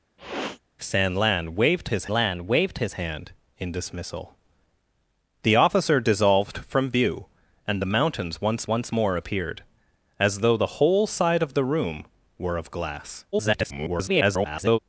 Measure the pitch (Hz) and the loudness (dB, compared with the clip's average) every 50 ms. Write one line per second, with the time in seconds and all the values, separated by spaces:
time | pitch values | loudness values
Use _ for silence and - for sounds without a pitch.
0 | _ _ _ _ - - - - - - - _ _ _ _ _ - - - 98 | _ _ _ _ -14 -10 -8 -8 -8 -8 -10 _ _ _ _ _ -10 -2 0 2
1 | 95 95 90 95 107 110 98 87 82 80 80 95 117 147 175 175 - - 117 92 | 2 2 2 2 2 2 2 0 -2 -4 0 2 2 2 2 0 -2 -4 -4 -4
2 | - - 104 117 117 101 90 87 85 90 117 147 185 180 - - 120 98 - - | -2 -2 -2 0 0 0 -2 -6 -4 0 0 0 0 -2 -4 -4 -4 -4 -4 -6
3 | 87 82 78 76 92 - - _ _ _ _ _ 92 90 85 90 87 - - 87 | -6 -6 -6 -8 -10 -14 -20 _ _ _ _ _ -8 -6 -6 -6 -8 -6 -10 -10
4 | 87 - - 85 82 - _ _ _ _ _ _ _ _ _ _ _ _ _ _ | -10 -8 -10 -10 -12 -14 _ _ _ _ _ _ _ _ _ _ _ _ _ _
5 | _ _ _ _ _ _ _ _ - 113 107 113 147 170 - 196 - - 156 131 | _ _ _ _ _ _ _ _ 2 4 6 6 4 4 4 2 2 4 2 2
6 | 113 117 104 95 107 101 98 98 101 - - - - - - 135 131 131 120 127 | 4 2 2 4 4 4 4 4 2 -2 -8 -12 -12 -2 -2 -2 -2 0 0 2
7 | 123 - - - - _ _ _ _ _ _ _ _ - 104 95 95 92 104 113 | 2 2 0 -4 -10 _ _ _ _ _ _ _ _ -4 -2 -2 -2 0 0 0
8 | 143 - - - 92 85 85 - 101 107 113 110 - - 110 117 120 - 117 113 | 0 0 -2 -4 -8 -8 -8 -4 -2 -2 -2 -2 -2 -2 -2 -2 -2 -2 -2 0
9 | 110 98 92 85 - - 104 95 87 78 - - - _ _ _ _ _ _ _ | 0 0 0 -2 -4 -4 -4 -4 -4 -6 -8 -12 -16 _ _ _ _ _ _ _
10 | _ _ _ _ 98 104 98 101 107 117 117 107 104 90 - - 143 165 190 202 | _ _ _ _ 2 2 2 4 4 4 4 4 2 -2 2 2 4 4 4 2
11 | 220 208 - - 180 170 170 165 165 139 135 143 135 127 147 160 123 85 78 80 | 2 0 0 0 2 2 2 2 0 0 0 0 0 2 0 0 -2 -2 -4 -8
12 | - _ _ _ _ _ _ - 90 90 87 85 80 - - 85 85 76 73 73 | -12 _ _ _ _ _ _ -6 -4 -2 -2 -2 -4 -6 -6 -6 -4 -4 -6 -10
13 | - - - - - _ - 214 208 214 214 - - - - 143 151 160 170 170 | -12 -14 -16 -16 -12 _ -4 -2 0 0 0 0 -2 -4 -4 -6 -4 -2 -2 -2
14 | - 180 190 165 104 101 101 92 101 - - - - 113 117 110 _ | -2 0 2 4 4 4 4 2 -2 -2 -4 -2 2 4 4 4 _